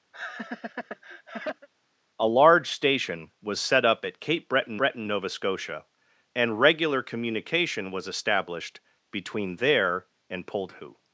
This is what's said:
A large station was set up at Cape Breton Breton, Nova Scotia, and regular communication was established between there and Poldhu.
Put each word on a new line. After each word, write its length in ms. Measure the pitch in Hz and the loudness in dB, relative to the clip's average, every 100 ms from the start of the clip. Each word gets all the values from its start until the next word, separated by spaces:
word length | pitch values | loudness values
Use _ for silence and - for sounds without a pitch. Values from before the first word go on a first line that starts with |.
| _ - - - - 226 220 - - - - - - - - - - _ _ _ _ - | _ -14 -12 -10 -10 -10 -10 -12 -12 -14 -16 -20 -14 -8 -8 -8 -16 _ _ _ _ 0
A 80 | 113 | 4
large 420 | 120 151 170 131 | 8 10 8 4
station 640 | - 143 139 - 85 78 _ | 0 0 0 -2 -8 -12 _
was 180 | 107 98 | -6 -4
set 240 | - 131 | 2 4
up 220 | 120 110 95 | 4 2 -2
at 140 | - | -8
Cape 280 | - 165 _ | -4 -4 _
Breton 320 | 127 - 107 | -2 -2 -2
Breton, 320 | 135 127 107 | -2 -2 -4
Nova 220 | 104 92 | -2 -4
Scotia, 560 | - 101 95 - 76 - _ _ _ _ | -4 -2 -2 -6 -10 -12 _ _ _ _
and 260 | 127 120 107 | -2 0 4
regular 420 | 143 160 160 135 | 4 4 -2 -2
communication 920 | - 117 117 110 - 170 175 - 95 | -4 -6 -4 -6 -4 -4 -2 -4 -6
was 160 | 95 90 | -8 -8
established 720 | - - 101 87 85 - - _ _ _ | -6 0 0 0 -8 -10 -16 _ _ _
between 440 | 101 90 107 98 87 | -10 -6 -6 -4 -2
there 500 | 127 135 92 92 _ _ _ | 2 2 2 0 _ _ _
and 160 | 92 - | -10 -6
Poldhu. 540 | 104 92 - 71 52 _ | -6 -6 -12 -18 -20 _